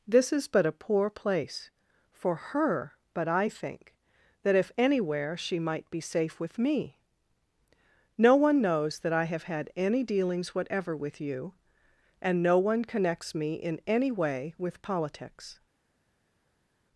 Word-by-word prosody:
This 250 Hz, +7 st, +5 dB
is 290 Hz, -1 st, 0 dB
but 195 Hz, -, +4 dB
a 155 Hz, -, +2 dB
poor 200 Hz, +6 st, +1 dB
place 195 Hz, -8 st, -3 dB, 0.4 s
for 180 Hz, -2 st, -2 dB
her, 290 Hz, -, -1 dB, 0.2 s
but 165 Hz, -2 st, -2 dB
I 185 Hz, +6 st, +2 dB
think 220 Hz, -, -11 dB, 0.5 s
that 200 Hz, -2 st, +4 dB
if 185 Hz, -1 st, +3 dB
anywhere 175 Hz, -, +2 dB
she 180 Hz, 0 st, -3 dB
might 160 Hz, -1 st, -4 dB
be 170 Hz, -, -6 dB
safe 160 Hz, +1 st, -2 dB
with 165 Hz, 0 st, -7 dB
me. 270 Hz, +6 st, 0 dB, 1.2 s
No 235 Hz, +3 st, +9 dB
one 290 Hz, 0 st, +6 dB
knows 155 Hz, -6 st, +1 dB
that 170 Hz, -2 st, -2 dB
I 165 Hz, 0 st, +3 dB
have 165 Hz, -1 st, -5 dB
had 155 Hz, -4 st, -6 dB
any 200 Hz, +8 st, +2 dB
dealings 185 Hz, -6 st, -1 dB
whatever 185 Hz, -3 st, -3 dB
with 145 Hz, +3 st, -8 dB
you, 145 Hz, +4 st, -7 dB, 0.7 s
and 180 Hz, -2 st, +1 dB
no 175 Hz, +1 st, +6 dB
one 220 Hz, +5 st, +2 dB
connects 185 Hz, -9 st, -2 dB
me 155 Hz, -1 st, -2 dB
in 165 Hz, -1 st, -5 dB
any 240 Hz, +6 st, +2 dB
way 155 Hz, -, -2 dB
with 180 Hz, -2 st, -6 dB
politics. 170 Hz, -7 st, -6 dB
180 Hz, 150 wpm, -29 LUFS, 160-215 Hz, 1.2 s, No